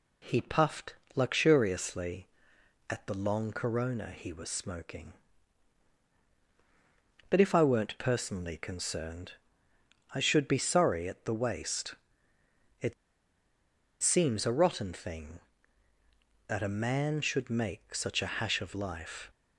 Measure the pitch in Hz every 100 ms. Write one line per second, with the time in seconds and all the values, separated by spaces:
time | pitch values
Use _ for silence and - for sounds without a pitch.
0 | _ _ - 123 - - 156 - - -
1 | _ - 127 - 160 147 104 90 - -
2 | 87 92 - _ _ _ _ _ - 117
3 | - 98 101 107 110 - 120 117 127 120
4 | 90 85 - 78 85 - - 87 - 85
5 | 82 - _ _ _ _ _ _ _ _
6 | _ _ _ _ _ _ _ _ _ _
7 | _ _ _ 185 196 175 151 117 104 -
8 | - 123 - 98 87 80 - 90 - 87
9 | 80 82 92 - _ _ _ _ _ _
10 | _ 143 - 156 135 135 - 180 156 85
11 | 87 - - 110 120 78 - - - -
12 | _ _ _ _ _ _ _ _ 117 -
13 | _ _ _ _ _ _ _ _ _ _
14 | - 180 160 107 120 127 175 - 98 90
15 | 92 80 78 85 _ _ _ _ _ _
16 | _ _ _ _ - 104 101 101 117 135
17 | 151 151 - 139 120 117 110 - _ -
18 | - - 92 - 110 - 95 98 98 82
19 | 80 - - _ _